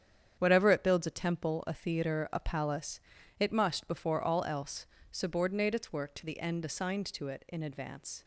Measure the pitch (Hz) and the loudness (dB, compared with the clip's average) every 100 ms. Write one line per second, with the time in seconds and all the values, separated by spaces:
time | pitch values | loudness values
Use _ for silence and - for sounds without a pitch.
0 | _ - _ _ 180 185 208 180 190 180 | _ -20 _ _ 6 8 8 6 6 4
1 | 165 - 180 170 160 160 - 156 175 165 | 2 -2 -2 0 0 -2 -4 -6 -2 -2
2 | 160 156 156 - - 160 151 147 - - | 0 -2 -2 -2 -2 0 0 -2 -6 -12
3 | - - - - 202 220 196 - - 170 | -18 -20 -20 -2 0 2 2 0 -6 -4
4 | 165 156 - 170 - 147 143 - - - | 0 0 2 0 0 -4 -6 -12 -14 -20
5 | - - 180 170 180 202 208 226 - 151 | -14 -6 -2 0 0 2 0 -2 -4 -6
6 | 143 - 160 - 170 170 160 - 185 202 | -6 -8 -10 -6 -2 -2 -4 -4 -2 -2
7 | 185 - 139 135 - 170 151 143 127 139 | -4 -6 -8 -8 -8 -6 -6 -6 -10 -10
8 | - - | -12 -14